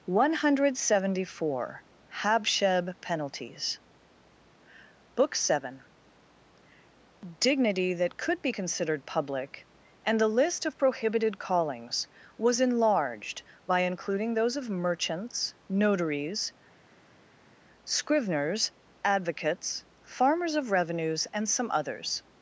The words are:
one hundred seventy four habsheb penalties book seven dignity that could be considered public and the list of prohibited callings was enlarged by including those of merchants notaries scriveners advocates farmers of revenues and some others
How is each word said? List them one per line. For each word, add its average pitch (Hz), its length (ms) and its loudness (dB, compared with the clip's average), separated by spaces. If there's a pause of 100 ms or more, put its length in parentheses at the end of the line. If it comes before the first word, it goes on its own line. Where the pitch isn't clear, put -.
one 240 280 4
hundred 285 440 4
seventy 190 680 0
four 131 380 -4 (240)
habsheb 196 920 0
penalties - 760 -6 (1400)
book - 220 2
seven 135 480 -2 (1600)
dignity 208 540 2
that 175 240 0
could - 240 -2
be 262 100 -2
considered 170 560 -2
public 139 600 -4 (380)
and 220 160 2
the 220 80 4
list 269 360 2
of 311 120 -4
prohibited 220 600 2
callings 143 680 -2 (300)
was 233 240 2
enlarged 208 840 2 (240)
by 185 140 2
including 196 540 -2
those 233 200 2
of 262 140 -6
merchants 175 840 -4 (140)
notaries 185 880 0 (1300)
scriveners 196 840 -2 (320)
advocates 180 800 -2 (180)
farmers 311 540 0
of 262 160 -2
revenues 165 600 0
and 214 160 -2
some 233 220 -2
others - 540 -4 (180)